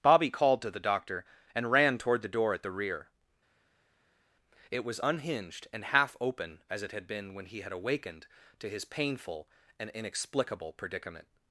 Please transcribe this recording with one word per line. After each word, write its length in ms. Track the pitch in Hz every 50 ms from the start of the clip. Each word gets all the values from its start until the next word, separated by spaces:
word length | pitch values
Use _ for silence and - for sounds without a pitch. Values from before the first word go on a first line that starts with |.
Bobby 300 | - 143 160 165 170 131
called 320 | - - 147 135 131 120 -
to 80 | 110
the 80 | 92 104
doctor 460 | 90 104 101 95 - - 95 90 - - - - _ _ -
and 180 | 120 120 117
ran 260 | 123 139 147 143 127
toward 260 | 113 - 120 123 120 104
the 40 |
door 260 | 98 98 113 113 110 98
at 100 | 87 -
the 80 | 98
rear. 380 | 92 98 101 98 90 76 71 _ _ _ _ _ _ _ _ _ _ _ _ _ _ _ _ _ _ _ _ _ _ _ _ _ _ _ _ _ _ _ - -
It 120 | - 123 107
was 160 | 120 110 -
unhinged 680 | - 139 160 160 143 170 151 113 95 85 - - - - -
and 120 | 113 101
half 300 | - - 139 143 135 - -
open 440 | 123 127 - - 87 82 80 80 _ _
as 120 | - 104
it 100 | 104 95
had 160 | 104 104 92
been 260 | 92 107 104 101 98 95
when 120 | 98 95
he 160 | 87 107 107
had 100 | 92 95
awakened 560 | 95 90 92 120 143 143 - 98 80 80 - - _ - - - _ _
to 100 | - 104
his 140 | 104 101 -
painful 640 | _ - 156 147 143 135 117 - - 82 78 78 _ _ _ _ _ _ -
and 100 | 110 107
inexplicable 840 | - 113 110 107 - - - - - 139 123 - 107 92 80 80 -
predicament. 540 | - - 87 - 92 - 92 85 80 - _ _ _ _ _